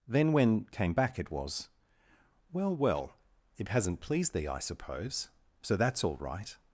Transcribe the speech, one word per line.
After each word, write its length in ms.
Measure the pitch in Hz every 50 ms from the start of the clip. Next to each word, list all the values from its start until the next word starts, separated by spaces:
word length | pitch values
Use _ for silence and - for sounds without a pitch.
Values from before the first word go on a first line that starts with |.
| _
Then 260 | - 113 139 156 160 151
when 320 | 143 127 113 110 107 107
came 280 | - - - 98 87 85
back 260 | - 131 120 - -
it 120 | 78 -
was, 380 | 78 69 69 71 - - - - _ _ _ _ _ _ _ _ _ _ _ _ _ _ _ _
"Well, 240 | - 180 196 196 180
well, 380 | 143 139 120 80 71 67 67 - _ _ _ _ _ _ _ _
it 100 | - 104 -
hasn't 320 | 110 127 98 92 87 -
pleased 340 | - - 147 170 180 - -
thee, 140 | 85 76
I 120 | 71 67 73
suppose, 680 | - - - - - - 67 69 98 131 - - - - _ _ _ _ _ _
so 140 | - - 110
that's 280 | 92 - 120 - - -
all 120 | 87 73
right. 400 | 65 71 65 71 95 104 - - _ _ _